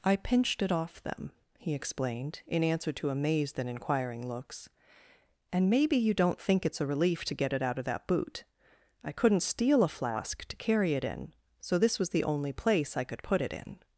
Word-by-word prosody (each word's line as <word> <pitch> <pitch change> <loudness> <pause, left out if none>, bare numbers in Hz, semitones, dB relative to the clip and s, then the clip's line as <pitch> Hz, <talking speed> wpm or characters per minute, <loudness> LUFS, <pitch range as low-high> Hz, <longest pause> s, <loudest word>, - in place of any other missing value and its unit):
"I 195 0 +5
pinched 245 +2 +2
it 190 - 0
off 165 -1 -2
them," - - -8 0.3
he 160 -5 -3
explained, 130 +1 -4
in 165 -1 +1
answer 160 0 0
to 145 0 -3
amazed 145 +1 0
and 125 -1 -3
inquiring 125 -1 -3
looks, 125 +2 -9 0.9
"and 185 +1 +4
maybe 290 +7 +4
you 220 -4 +3
don't 180 -2 +2
think 190 -2 +2
it's 160 - -1
a 145 - 0
relief 165 +4 +1
to - - -2
get 140 0 -1
it 135 - 0
out 125 -1 -1
of 130 - -4
that - - -4
boot! - - -1 0.6
I - - -6
couldn't 200 +2 +4
steal 250 0 +4
a 175 - +2
flask 115 -7 -4
to - - -9
carry 210 -9 +2
it 135 - -2
in, - - -6 0.2
so 180 - 0
this 225 +4 +3
was 190 -3 0
the 165 -4 +1
only 145 -2 -1
place 175 -3 +1
I - - +1
could - - -10
put - - +1
it - - -3
in. - - -11
160 Hz, 210 wpm, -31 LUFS, 135-195 Hz, 0.9 s, I